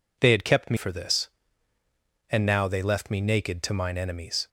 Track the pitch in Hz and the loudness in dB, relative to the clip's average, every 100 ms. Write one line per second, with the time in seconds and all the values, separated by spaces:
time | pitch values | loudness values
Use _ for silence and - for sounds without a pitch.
0 | _ _ 127 110 - 139 - 117 98 87 | _ _ 4 4 4 2 2 -4 -4 -8
1 | 92 - - _ _ _ _ _ _ _ | -4 -4 -4 _ _ _ _ _ _ _
2 | _ _ _ 113 104 101 98 98 98 101 | _ _ _ 0 2 2 0 -2 0 -2
3 | - 98 101 110 98 85 - 98 92 90 | -2 -4 0 0 0 -6 -4 -4 -4 -4
4 | 92 87 82 - - | -6 -8 -8 -8 -6